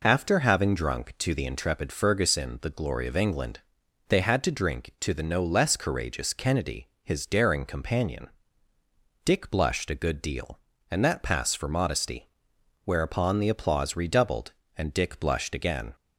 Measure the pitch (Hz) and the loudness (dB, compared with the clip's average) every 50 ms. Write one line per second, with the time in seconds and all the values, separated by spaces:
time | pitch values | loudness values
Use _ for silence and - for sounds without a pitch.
0 | - 110 120 139 - - 202 180 135 120 98 90 98 101 101 82 80 73 64 60 | 6 6 4 4 4 2 2 4 6 4 4 6 4 2 2 2 0 0 -2 -2
1 | 60 - - _ - 87 78 71 69 65 65 - - 85 78 - 71 67 - - | -6 -10 -10 _ -2 -2 -2 -2 -2 -4 -6 -4 -2 -2 -2 -2 -6 -8 -4 0
2 | - 101 104 95 92 - - 76 67 64 60 64 - 80 - - 78 71 65 60 | 2 2 4 4 2 2 2 0 -2 -6 -8 -6 -8 -8 -6 -4 -4 -4 -2 -2
3 | 62 62 64 87 107 104 82 71 64 57 52 - _ _ _ _ _ _ _ _ | -4 -2 0 2 2 2 0 -2 -4 -6 -8 -14 _ _ _ _ _ _ _ _
4 | _ _ 110 95 98 113 117 135 - 185 151 - 98 82 65 60 - - _ _ | _ _ 2 4 4 4 2 2 2 -2 0 0 0 0 0 -2 -10 -14 _ _
5 | - - 87 78 78 80 85 92 90 85 82 107 147 151 - - - 82 67 62 | -2 -2 -2 -2 -2 0 0 0 0 4 4 4 4 4 0 -2 -2 -4 -2 -2
6 | 58 60 - - - - - - - 131 135 127 85 - 60 - - _ _ _ | -4 -6 -8 -6 -6 -6 -6 -2 0 0 2 2 0 -4 -8 -8 -12 _ _ _
7 | _ - 85 71 - - 98 101 120 104 78 71 65 - - 69 65 - 113 123 | _ -4 -4 -4 -2 0 2 4 4 4 2 0 -2 -6 -8 -8 -4 -2 0 0
8 | 123 85 - - - - - _ _ _ _ _ _ _ _ _ _ _ _ _ | 0 -2 -4 -10 -14 -16 -20 _ _ _ _ _ _ _ _ _ _ _ _ _
9 | _ _ _ _ _ - 185 - - - - 95 82 60 - - - - 76 - | _ _ _ _ _ 2 2 2 0 -2 2 2 2 2 2 -2 -4 -4 -4 -2
10 | - 82 78 71 - 76 69 62 - - - _ _ _ _ _ _ _ 85 92 | 0 -2 -2 -2 -4 -4 -4 -4 -8 -10 -16 _ _ _ _ _ _ _ 0 2
11 | 117 156 175 - - - 92 69 64 - - - - 71 76 85 92 85 73 - | 2 2 0 -2 -2 0 0 0 0 -2 -2 -2 -4 -2 0 0 0 0 0 -2
12 | - - - - - _ _ _ _ _ _ _ _ _ _ _ _ - 90 82 | -2 -4 -6 -10 -10 _ _ _ _ _ _ _ _ _ _ _ _ 0 2 2
13 | 80 78 - 104 87 92 98 104 104 107 110 - - - 76 71 69 69 - 87 | 2 0 0 0 2 2 2 2 2 0 0 0 0 0 2 2 0 -2 -2 -4
14 | 87 82 - 123 123 - 64 57 57 - _ _ _ _ _ - 80 76 - - | -2 2 4 2 2 2 -2 -6 -6 -12 _ _ _ _ _ -6 -6 -2 0 0
15 | 90 - - - 82 73 65 62 - - - - - 87 78 65 55 55 - _ | 0 0 -2 -4 0 0 0 0 -2 -6 -6 -4 -2 -2 -2 -2 -6 -10 -14 _
16 | _ _ _ | _ _ _